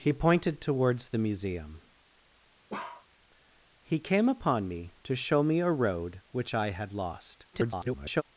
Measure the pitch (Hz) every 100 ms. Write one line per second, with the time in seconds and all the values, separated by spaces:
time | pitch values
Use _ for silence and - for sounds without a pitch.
0 | 147 139 160 170 175 151 - 131 127 123
1 | - 113 110 98 98 87 76 78 - -
2 | _ _ _ - _ _ _ - - -
3 | - _ _ - _ - _ _ - 160
4 | - 190 233 269 160 120 95 87 85 -
5 | - 127 - 147 151 160 175 151 113 87
6 | 87 90 _ 131 120 117 107 92 104 101
7 | 90 - - - - - 117 95 117 127
8 | 143 165 -